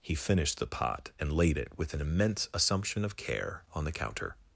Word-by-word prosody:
He 85 - -2
finished 80 -5 +2
the - - -1
pot, - - -3
and 75 -1 -1
laid 80 -1 +4
it, - - -3
with 80 -1 -4
an 80 - -3
immense 95 +8 +2
assumption 100 +2 +3
of 100 -1 -5
care, - - -4
on 75 - -3
the 75 - -2
counter. 85 +1 -5
85 Hz, 210 wpm, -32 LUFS, 75-100 Hz, -, laid